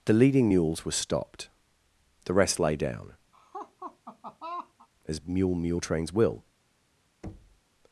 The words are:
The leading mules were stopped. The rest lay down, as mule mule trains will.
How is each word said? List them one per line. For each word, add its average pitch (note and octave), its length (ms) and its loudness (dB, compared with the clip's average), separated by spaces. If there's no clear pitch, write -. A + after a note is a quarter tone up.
The A2 80 4
leading C3 360 6
mules E2+ 380 2
were D#2+ 80 -6
stopped. - 560 -6
The - 80 -4
rest F#2 280 2
lay D#2 160 2
down, A#1 380 -8
as D#2 180 -10
mule F2+ 300 -2
mule E2+ 240 -4
trains E2 320 -4
will. F#2 320 -2